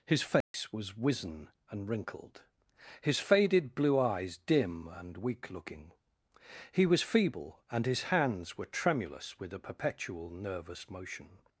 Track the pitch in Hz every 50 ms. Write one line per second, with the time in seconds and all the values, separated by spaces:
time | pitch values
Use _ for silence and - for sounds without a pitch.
0 | _ - 160 147 - - - 151 - _ - - - - - 110 104 95 101 110
1 | 117 143 131 - - 87 78 78 76 - _ _ _ _ - 104 98 101 117 107
2 | 95 - - - - - _ - - _ _ _ _ _ _ _ - - - -
3 | - 147 139 - - - 202 202 208 185 185 185 151 123 - - 147 147 139 135
4 | 127 117 101 90 95 90 85 - _ - 160 143 113 87 85 82 80 82 87 87
5 | 90 87 85 90 101 127 117 - - - 95 87 - - 80 78 80 82 - _
6 | _ _ _ _ _ _ _ _ - - - - - - - 185 190 170 175 170
7 | - - - 226 202 151 - 87 73 80 - _ _ _ - 117 110 127 127 -
8 | - - 185 175 147 131 107 90 85 - - - 95 - - - - 180 160 127
9 | 95 76 69 67 - - - _ 95 87 98 98 - - - - - 147 - -
10 | - - 95 82 85 85 87 90 101 98 92 87 82 85 87 - - - 92 92
11 | 92 - - - 73 78 92 95 _ _ _ _